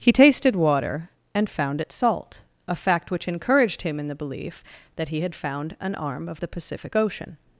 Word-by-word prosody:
He 240 - +8
tasted 265 0 +8
water 155 +1 +1 0.2
and 205 0 +2
found 145 0 -2
it 160 - -5
salt, 235 -3 0 0.3
a 180 - -1
fact 175 -1 +1
which 180 -1 -4
encouraged 215 - +3
him 155 -4 -3
in 145 - -5
the 145 - -6
belief 145 -2 -9 0.3
that 160 -2 -4
he 155 0 -3
had 180 0 -3
found 145 +3 -6
an 190 +1 -3
arm 150 +1 -6
of 165 -2 -11
the 175 - -5
Pacific 175 +6 -6
Ocean. 205 -6 -1
170 Hz, 200 wpm, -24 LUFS, 150-200 Hz, 0.3 s, He